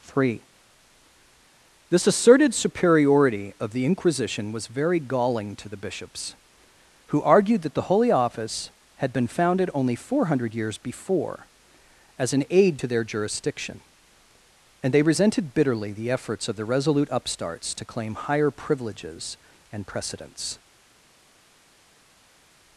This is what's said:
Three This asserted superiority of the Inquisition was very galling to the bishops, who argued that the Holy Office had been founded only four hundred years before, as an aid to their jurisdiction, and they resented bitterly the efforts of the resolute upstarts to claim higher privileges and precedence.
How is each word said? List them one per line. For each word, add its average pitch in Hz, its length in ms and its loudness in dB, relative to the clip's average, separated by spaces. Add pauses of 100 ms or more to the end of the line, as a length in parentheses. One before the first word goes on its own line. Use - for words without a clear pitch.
Three 131 420 -2 (1500)
This 180 180 4
asserted 254 460 8
superiority 139 1040 2
of 113 120 -6
the 127 140 -2
Inquisition 131 640 -2
was 113 160 -8
very 156 320 -2
galling 120 580 -2
to - 120 -16
the 101 80 -12
bishops, - 580 -12 (720)
who 147 140 0
argued 196 400 6
that 156 140 -8
the 131 80 0
Holy 226 280 2
Office 120 600 -2 (260)
had 131 160 -4
been 123 140 0
founded 180 480 0
only 127 200 0
four 254 320 -2
hundred 120 280 -2
years 110 240 -4
before, - 680 -6 (680)
as 131 160 -2
an 139 160 2
aid 180 300 4
to 135 80 -4
their 117 180 0
jurisdiction, - 760 -6 (1000)
and 131 100 0
they 147 100 6
resented 165 520 2
bitterly 113 380 0
the 110 180 -6
efforts 123 360 -4
of 107 100 -6
the 107 80 -6
resolute 139 460 0
upstarts - 640 -6
to - 100 -12
claim 110 300 -8
higher 147 360 0
privileges 101 880 -8 (340)
and 101 140 -10
precedence. - 720 -10 (2250)